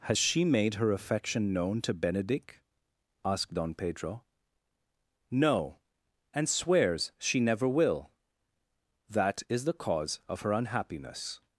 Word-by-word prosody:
"Has 110 -3 +2
she 165 - +5
made 110 -8 +3
her 110 0 +2
affection 105 +1 -1
known 95 +5 -1
to - - 0
Benedick?" 95 +3 -2 0.6
asked 95 -1 -1
Don 80 -2 -3
Pedro. 85 -1 -6 1.1
"No, 145 +3 +3 0.6
and 150 +2 0
swears 165 - +3
she 135 - +2
never 115 +1 +3
will; 155 +6 +2 1.0
that - - +1
is 120 +4 -1
the 170 0 0
cause 75 -2 -2
of - - -6
her 105 0 0
unhappiness." 105 - -4
110 Hz, 125 wpm, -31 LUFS, 95-130 Hz, 1.1 s, she